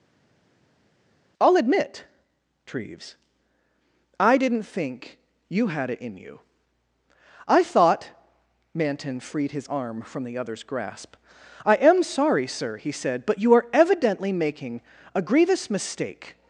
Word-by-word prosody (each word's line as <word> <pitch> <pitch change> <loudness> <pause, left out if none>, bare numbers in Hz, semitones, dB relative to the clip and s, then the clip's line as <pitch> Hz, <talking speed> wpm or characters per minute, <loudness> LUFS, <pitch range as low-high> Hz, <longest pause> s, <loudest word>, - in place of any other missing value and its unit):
"I'll 350 +2 +6
admit, 325 +4 0 0.6
Treves, - - -12 1.0
I 265 - +6
didn't 250 -4 0
think 150 - -9 0.3
you 225 +7 0
had 135 -8 -4
it 120 - -7
in 115 -6 -11
you. - - -19 1.1
I - - +6
thought," - - +3 0.6
Manton 145 -4 -4
freed 145 +2 -5
his 145 -2 -8
arm 120 -5 -7
from 135 +3 -10
the 120 0 -9
other's 115 -3 -8
grasp. - - -10 0.5
"I 215 0 +7
am 340 +5 +6
sorry, 305 - 0
sir," 110 -4 -7
he 145 +8 -7
said, 125 -3 -5
"but 215 -1 0
you 235 +3 +4
are 235 0 +6
evidently 240 - +3
making 145 -8 -4 0.3
a 190 - 0
grievous 335 - +2
mistake. 190 -3 -6
170 Hz, 125 wpm, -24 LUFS, -, 1.1 s, I